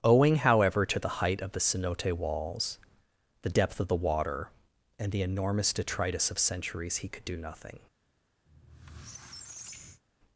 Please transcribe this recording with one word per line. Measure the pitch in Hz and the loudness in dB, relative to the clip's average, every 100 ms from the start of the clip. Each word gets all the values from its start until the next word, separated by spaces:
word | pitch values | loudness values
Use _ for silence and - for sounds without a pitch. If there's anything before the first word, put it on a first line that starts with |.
Owing, | 117 123 147 151 | 8 8 8 6
however, | 127 113 98 101 | 6 6 6 4
to | 95 - | 0 0
the | - - | -2 0
height | 90 98 | 0 0
of | 95 | -4
the | 92 | -2
cenote | - 95 90 87 95 | -2 0 -2 -2 -2
walls, | 85 78 76 78 - - - - _ _ _ _ _ | -2 -2 -4 -4 -6 -6 -8 -18 _ _ _ _ _
the | 98 | 0
depth | 95 95 - | 2 2 0
of | 95 | 0
the | 87 | 0
water, | 87 78 78 69 - _ _ _ _ - | 2 0 0 -4 -8 _ _ _ _ -6
and | 104 | -4
the | 98 | 0
enormous | 92 98 98 104 104 | 0 0 0 0 0
detritus | - - - 90 87 - | -2 -4 -2 -2 0 -2
of | 101 | 0
centuries, | - 90 - 87 85 - | -2 -2 -6 -6 -6 -6
he | 101 | -8
could | - | -10
do | - | -8
nothing. | 85 80 85 - - _ _ _ _ _ _ _ - - - - - - - - - - - - - - - _ _ _ | -8 -8 -12 -16 -18 _ _ _ _ _ _ _ -20 -20 -20 -20 -18 -16 -16 -16 -14 -14 -14 -14 -16 -18 -20 _ _ _